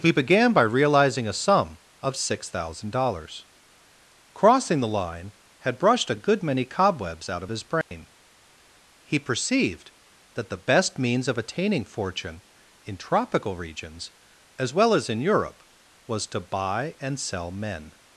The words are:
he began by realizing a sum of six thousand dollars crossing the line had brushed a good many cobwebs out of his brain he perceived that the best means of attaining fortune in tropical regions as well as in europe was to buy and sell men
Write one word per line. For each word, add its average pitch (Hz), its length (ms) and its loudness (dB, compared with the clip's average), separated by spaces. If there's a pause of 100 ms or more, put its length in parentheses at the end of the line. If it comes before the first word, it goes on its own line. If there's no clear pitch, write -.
he 165 100 4
began 185 400 4
by 156 120 6
realizing 135 640 4
a 101 60 -4
sum 101 440 2 (240)
of 135 140 -4
six - 340 -4
thousand 85 440 -8
dollars 110 540 -4 (880)
crossing 220 460 4
the 110 160 0
line 87 380 -6 (260)
had 127 180 -2
brushed 226 320 4
a 113 60 0
good 202 260 0
many 131 220 0
cobwebs 117 640 0
out 90 160 -6
of 98 60 -12
his 110 160 -8
brain - 420 -6 (960)
he - 160 -2
perceived 131 720 -2 (440)
that 107 160 -8
the 92 140 -10
best 160 360 2
means 127 280 0
of 123 80 -2
attaining 165 480 -2
fortune 90 600 -6 (400)
in 101 120 -10
tropical 120 600 -2
regions 82 560 -12 (440)
as 131 160 -4
well 214 220 4
as 143 160 0
in 110 100 -2
europe 143 440 -2 (420)
was 110 220 -4
to 107 120 -6
buy 98 600 -4
and 139 180 -6
sell 87 320 -8
men 92 460 -10 (220)